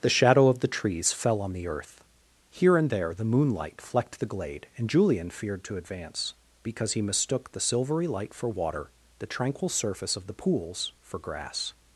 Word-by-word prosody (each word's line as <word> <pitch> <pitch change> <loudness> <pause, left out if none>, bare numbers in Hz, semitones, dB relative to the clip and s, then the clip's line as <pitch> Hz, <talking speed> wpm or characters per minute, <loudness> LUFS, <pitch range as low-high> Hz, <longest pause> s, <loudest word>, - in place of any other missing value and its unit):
The - - +3
shadow 135 +1 +8
of 130 -1 +5
the - - +3
trees 90 -6 +1
fell 115 -4 +1
on 95 -2 -5
the 90 -1 -7
earth. - - -8 0.5
Here 180 0 +6
and 155 -3 +4
there, 90 -8 -1
the 100 - -7
moonlight 120 0 +1
flecked - - -3
the - - -2
glade 70 +1 -8
and 115 -2 -3
Julian 150 - +4
feared 100 0 -7
to 105 - -7
advance, 85 -2 -6 0.3
because 110 -1 -2
he 110 - -1
mistook 100 -1 0
the - - -10
silvery 150 +8 +1
light 105 - -5
for 120 - -4
water 105 - -4 0.3
the - - -9
tranquil 140 +9 -2
surface 100 - 0
of 105 -3 -11
the 105 - -10
pools 90 - -2
for - - -11
grass. - - -6
110 Hz, 190 wpm, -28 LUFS, 95-130 Hz, 0.5 s, shadow